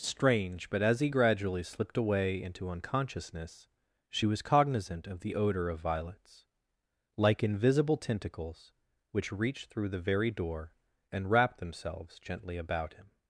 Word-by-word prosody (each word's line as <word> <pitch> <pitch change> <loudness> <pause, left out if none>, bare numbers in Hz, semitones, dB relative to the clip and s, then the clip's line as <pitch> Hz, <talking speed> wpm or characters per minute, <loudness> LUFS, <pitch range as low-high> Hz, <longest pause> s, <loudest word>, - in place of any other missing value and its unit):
Strange, 100 -10 +2
but 100 - -1
as 115 +3 +5
he 150 - +3
gradually 105 -9 +3
slipped - - -6
away 95 -4 +1
into 90 0 -8
unconsciousness 85 - -5 0.4
she 110 - 0
was 105 0 +1
cognizant 115 - +3
of 90 -3 -10
the 105 +1 -5
odor 100 -4 +1
of 80 -2 -5
violets 80 +1 -6 0.7
like 105 +1 +4
invisible 130 +9 +4
tentacles 85 - -7 0.4
which - - -3
reached 115 +7 -3
through 105 -3 -3
the 95 -2 -5
very 100 +5 +1
door 85 -5 -6 0.4
and 95 0 -5
wrapped 120 +2 +5
themselves 85 -3 -10
gently 90 -1 -8
about 80 -2 -4
him. - - -24
100 Hz, 145 wpm, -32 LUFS, 85-115 Hz, 0.7 s, as